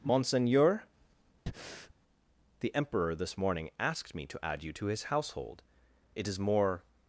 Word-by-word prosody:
"Monseigneur?" 130 - +5 1.7
"The - - -3
Emperor 140 - +1
this 90 +4 -5
morning 90 -5 -1
asked - - -2
me - - -7
to - - -11
add 75 0 -4
you 80 -1 -8
to 100 +6 -6
his 105 +1 -1
household. 150 +1 -3 0.5
It 110 -2 -4
is 100 -1 -3
more 100 -3 +2
105 Hz, 135 wpm, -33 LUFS, 90-130 Hz, 1.7 s, Monseigneur